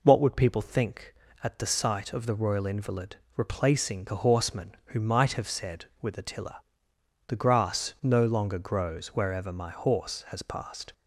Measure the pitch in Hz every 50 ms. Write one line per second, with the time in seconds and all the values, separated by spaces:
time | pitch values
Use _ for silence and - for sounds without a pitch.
0 | _ 143 135 120 143 131 - - 131 117 - 110 - - - 139 120 95 - -
1 | - - _ _ _ _ - _ - - - - 110 - - - - 117 104 98
2 | 95 - - 123 117 117 107 104 110 104 101 101 98 98 98 104 101 - 95 95
3 | 92 101 - - _ _ _ - 120 - - - - 135 147 135 - - 104 95
4 | 98 - 104 98 - 123 120 113 110 - - 101 90 98 - _ _ - - 117
5 | 107 110 117 120 135 131 - - 104 - - - - 92 85 - - _ _ _
6 | - 110 92 98 - - - - 98 - - - _ _ _ _ _ _ _ _
7 | _ _ _ _ _ - 120 101 - 123 123 117 101 90 - - - - - _
8 | - 131 123 120 117 113 113 110 104 101 98 87 92 - 107 98 90 85 80 80
9 | - - - 120 101 95 92 92 92 98 90 87 87 85 - - - 139 120 98
10 | - - - - - - - 95 - - - - - - - - - - - _
11 | _